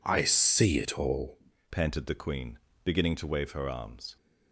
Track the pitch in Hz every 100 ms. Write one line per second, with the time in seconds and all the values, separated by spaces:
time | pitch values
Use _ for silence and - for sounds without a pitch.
0 | - 92 69 - - - 107 69 - -
1 | 69 65 67 - - _ _ - 80 80
2 | - 78 - 69 62 58 _ _ - 87
3 | 82 80 78 76 69 73 67 62 55 58
4 | - - _ _ _